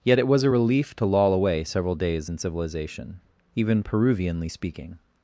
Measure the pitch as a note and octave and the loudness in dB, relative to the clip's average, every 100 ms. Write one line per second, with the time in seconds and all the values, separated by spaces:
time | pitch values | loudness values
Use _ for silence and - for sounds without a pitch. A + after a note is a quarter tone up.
0 | B2 B2 C3 C#3 C3+ B2 A#2 C3+ C#3+ - | 6 4 6 2 4 2 2 2 -2 -2
1 | G2+ G2 G2+ F#2+ G2 D#2+ D#2+ F#2+ F2+ E2 | 2 4 4 4 2 0 -2 -4 -2 -2
2 | F2 E2 D#2 E2 F#2 E2 E2 D#2+ D2+ - | -2 -2 -6 -8 -6 -6 -6 -6 -10 -12
3 | B1 F2+ _ _ _ - A2 G#2+ - G#2+ | -16 -18 _ _ _ -4 0 0 0 0
4 | B2 G#2+ F2+ E2+ E2 - F2+ D#2 D#2 E2+ | 0 0 -2 -4 -8 -8 -10 -10 -16 -18
5 | _ _ | _ _